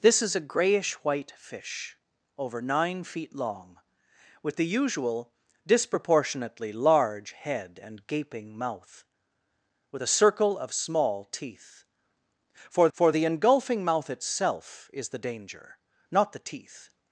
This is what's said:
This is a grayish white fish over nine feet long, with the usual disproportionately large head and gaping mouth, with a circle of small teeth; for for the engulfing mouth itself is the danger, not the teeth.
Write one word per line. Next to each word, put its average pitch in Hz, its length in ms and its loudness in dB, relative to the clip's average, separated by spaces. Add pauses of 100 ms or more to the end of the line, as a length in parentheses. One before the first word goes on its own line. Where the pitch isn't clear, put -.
This 226 220 6
is 196 120 -4
a 185 40 0
grayish 185 540 0 (100)
white 143 340 -2
fish - 580 -12 (400)
over 120 240 -6
nine 160 440 -2
feet 165 320 -10
long, 98 420 -6 (640)
with 151 140 -4
the 165 100 0
usual 160 640 -2 (360)
disproportionately 151 1040 2
large 117 600 2
head 98 480 -8
and 107 260 -16
gaping 117 500 -8
mouth, 117 460 -8 (880)
with 131 100 -8
a 127 60 -4
circle 208 520 4
of 127 140 -10
small 120 600 -2
teeth; - 520 -14 (840)
for 170 220 6
for 165 180 4
the 156 140 2
engulfing 214 600 2
mouth 160 240 0
itself - 840 -4
is 127 160 -8
the 127 100 -8
danger, 107 600 -10 (300)
not 196 220 2
the - 80 -14
teeth. - 520 -16 (220)